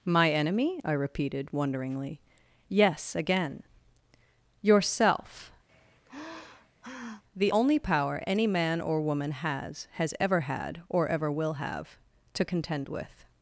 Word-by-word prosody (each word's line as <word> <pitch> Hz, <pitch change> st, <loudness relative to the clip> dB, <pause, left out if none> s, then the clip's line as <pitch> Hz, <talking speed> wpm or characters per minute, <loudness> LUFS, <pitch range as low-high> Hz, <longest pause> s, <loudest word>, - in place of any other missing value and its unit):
"My 170 Hz, -2 st, +5 dB
enemy?" 215 Hz, -, +1 dB
I 155 Hz, -, -1 dB
repeated, 140 Hz, -1 st, -3 dB
wonderingly. 135 Hz, 0 st, -4 dB, 0.5 s
"Yes 195 Hz, -6 st, +3 dB
again 175 Hz, -3 st, 0 dB, 1.0 s
Yourself! 205 Hz, -2 st, +3 dB, 1.8 s
The 200 Hz, +1 st, +2 dB
only 245 Hz, +9 st, +4 dB
power 145 Hz, -, 0 dB
any 215 Hz, +4 st, +2 dB
man 165 Hz, -5 st, +1 dB
or 160 Hz, -1 st, -1 dB
woman 150 Hz, -1 st, -2 dB
has 145 Hz, 0 st, -5 dB
has 165 Hz, -3 st, -1 dB
ever 190 Hz, -2 st, +3 dB
had, 145 Hz, +3 st, -6 dB
or 170 Hz, -4 st, +1 dB
ever 155 Hz, -2 st, -1 dB
will 155 Hz, +1 st, -2 dB
have, 145 Hz, -1 st, -8 dB, 0.4 s
to -, -, 0 dB
contend 155 Hz, -5 st, -4 dB
with!" -, -, -10 dB
160 Hz, 115 wpm, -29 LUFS, 145-185 Hz, 1.8 s, My